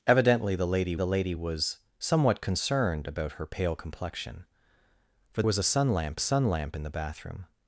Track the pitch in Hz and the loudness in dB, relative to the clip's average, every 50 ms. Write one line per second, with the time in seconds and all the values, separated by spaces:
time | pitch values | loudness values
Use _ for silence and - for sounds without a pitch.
0 | _ - 127 131 117 123 120 117 110 101 95 90 90 87 92 95 92 90 85 80 | _ 6 6 6 8 6 4 4 2 0 0 2 2 2 2 2 2 0 0 0
1 | 92 90 95 95 92 92 85 80 82 85 80 78 76 - - _ _ _ _ _ | 0 2 2 0 0 0 -2 -2 -4 -4 -2 -2 -4 -6 -6 _ _ _ _ _
2 | - - 165 160 147 123 104 - - - 92 - - - 139 139 123 92 80 76 | -2 0 2 4 4 4 2 2 -2 -2 -2 -2 -2 -2 0 2 2 0 0 -2
3 | 71 73 73 82 78 73 - - 80 - - - 92 85 80 - - 80 76 - | -6 -6 -4 -4 -4 -6 -6 -8 -10 -8 -4 -2 -2 -2 -2 -4 -8 -12 -8 -8
4 | 92 82 - - - - - 80 87 _ _ _ _ _ _ _ _ _ _ _ | -8 -8 -8 -10 -12 -10 -12 -14 -16 _ _ _ _ _ _ _ _ _ _ _
5 | _ _ _ _ _ _ _ - 110 110 98 101 95 - - 139 143 135 104 85 | _ _ _ _ _ _ _ 0 0 2 2 0 0 0 2 2 2 2 2 0
6 | 80 76 76 - - - 135 139 135 110 87 80 76 71 - 78 76 76 73 80 | 0 -2 -4 -6 -2 0 2 2 2 2 2 0 -2 -4 -6 -6 -8 -6 -6 -6
7 | 78 76 76 - - 85 80 90 90 _ _ _ _ | -6 -6 -8 -10 -12 -12 -12 -12 -14 _ _ _ _